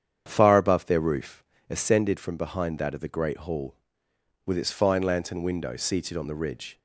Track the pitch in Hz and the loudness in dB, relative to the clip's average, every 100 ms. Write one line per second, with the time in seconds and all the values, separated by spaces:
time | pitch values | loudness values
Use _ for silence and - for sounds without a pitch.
0 | _ _ - - 104 101 95 90 - 85 | _ _ -6 6 8 8 6 0 2 0
1 | 80 71 - - _ _ _ - - 110 | 2 -2 -6 -20 _ _ _ -8 2 2
2 | 101 92 - 82 78 92 85 78 76 71 | 2 -2 -4 -8 -6 -4 -4 -4 -6 -6
3 | 73 85 78 71 80 80 67 _ _ _ | -8 -4 -4 -4 -6 -6 -8 _ _ _
4 | _ _ _ _ - 90 - - 101 92 | _ _ _ _ -4 -2 -2 2 2 4
5 | 92 90 - 87 87 90 67 62 - 92 | 0 -2 -4 -6 -4 -4 -6 -6 -4 -4
6 | - 85 73 76 78 62 - - | -4 -8 -6 -6 -6 -6 -14 -16